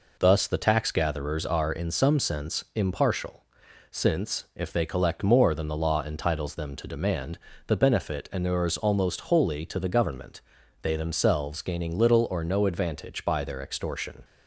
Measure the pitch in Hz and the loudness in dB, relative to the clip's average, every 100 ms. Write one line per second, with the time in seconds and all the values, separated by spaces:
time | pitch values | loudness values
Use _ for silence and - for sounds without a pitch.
0 | _ _ 92 101 - 82 - 110 - - | _ _ 6 6 2 0 2 2 0 0
1 | 78 73 71 78 - 82 78 - 85 - | 0 -2 -2 -2 0 0 0 -2 -4 2
2 | 135 151 - 76 73 - - 117 95 - | 2 4 0 -4 -4 -8 -6 -2 0 2
3 | 135 - - - _ _ - - _ - | 0 0 -6 -12 _ _ -20 -20 _ 0
4 | 110 82 104 - - - 85 87 80 92 | 2 2 -2 -6 -10 -8 -4 -2 0 2
5 | 90 - 98 123 101 78 78 78 80 78 | 0 0 4 4 4 2 -4 0 0 0
6 | 69 76 87 78 73 - 73 69 - 73 | -2 -2 -2 0 -4 -6 -8 -8 -10 -4
7 | 95 80 67 85 - - - 101 135 107 | -2 -2 -6 -10 -14 -20 -2 2 4 2
8 | - 73 - 95 90 90 87 - 107 101 | -2 -8 -6 -4 0 0 0 0 0 2
9 | 92 - - - 92 73 80 90 90 113 | 0 -2 0 2 2 -2 -4 -4 0 0
10 | 92 65 64 - _ _ _ _ 80 80 | 0 -4 -12 -18 _ _ _ _ -4 -2
11 | 82 80 110 80 73 73 - 85 85 85 | -2 2 2 2 -2 -6 -6 -4 -2 2
12 | 117 117 117 85 82 98 101 85 87 73 | 4 4 2 -2 -2 2 0 0 -4 -4
13 | - - - 78 71 67 67 - 80 71 | -10 -6 -2 -2 -2 -8 -8 -6 -6 -6
14 | - - - _ | -8 -12 -20 _